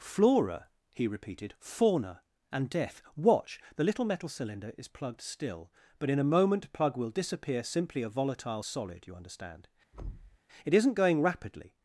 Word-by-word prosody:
"Flora," 230 +5 +3 0.3
he 120 - 0
repeated. 105 -1 -10
"Fauna. 170 - +1 0.3
And 135 -1 -2
death. 165 +2 -4
Watch! 210 +9 +3
The 150 - 0
little 215 +8 +1
metal 190 -6 -2
cylinder 110 -7 -8
is 130 - -13
plugged 125 -5 -10
still, 85 +1 -8 0.3
but 145 -2 -1
in 140 - +2
a 140 - +2
moment 185 +5 +4
plug 150 -5 0
will 120 -2 -3
disappear 160 -7 -3
simply 165 +1 -3
a 115 - -5
volatile 125 -3 -3
solid, 100 -6 -8
you 90 - -15
understand. 90 -2 -15 1.0
It - - +2
isn't 250 +6 +7
going 180 -7 +4
rapidly 165 - -2
140 Hz, 155 wpm, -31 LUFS, 110-180 Hz, 1.0 s, isn't